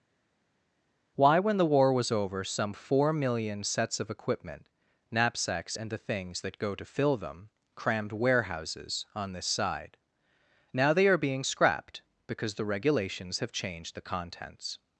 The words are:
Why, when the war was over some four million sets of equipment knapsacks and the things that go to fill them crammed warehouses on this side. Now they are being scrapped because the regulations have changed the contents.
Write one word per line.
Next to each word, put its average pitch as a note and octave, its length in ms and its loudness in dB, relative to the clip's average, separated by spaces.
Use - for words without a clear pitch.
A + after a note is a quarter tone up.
Why, C#3+ 240 8
when G#3 160 2
the F#3 100 6
war C3+ 280 6
was B2 180 2
over G2 320 0
some G#2 300 -4
four C#3+ 400 2
million A2+ 500 -2
sets - 380 -2
of G2+ 80 -6
equipment F2 580 -6
knapsacks A2+ 680 -2
and G#2+ 160 -8
the A2 60 -4
things F#2 440 -6
that - 160 -8
go G#2 160 -4
to F#2 120 -10
fill C#3 320 2
them F2 320 -12
crammed G#2+ 360 -2
warehouses G#2 1000 0
on G2 180 -6
this F2+ 140 -8
side. D#2+ 520 -4
Now C3+ 200 4
they F#3+ 140 6
are F#3+ 100 6
being C3+ 260 -2
scrapped - 600 0
because A2 280 -4
the A2+ 100 -4
regulations G2+ 760 -2
have - 100 -4
changed E2+ 440 -8
the - 60 -10
contents. - 760 -10